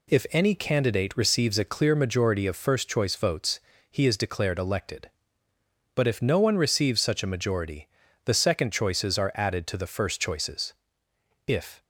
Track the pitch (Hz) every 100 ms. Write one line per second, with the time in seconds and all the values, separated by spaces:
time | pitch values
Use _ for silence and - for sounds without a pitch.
0 | _ 135 - 156 202 196 - 147 131 101
1 | 98 - 107 - 117 104 101 - 151 151
2 | 127 123 117 104 98 90 - 131 - -
3 | 98 - 101 80 - - _ _ _ -
4 | 135 104 117 - 98 90 92 98 - -
5 | - _ _ _ _ _ _ _ _ -
6 | 120 107 123 175 220 208 147 - 143 110
7 | - 104 98 90 101 92 80 76 - _
8 | _ _ - 117 175 160 123 - 104 90
9 | 101 90 98 - 101 92 85 95 90 -
10 | 98 - - 78 - 76 - _ _ _
11 | _ _ _ _ - 101 - -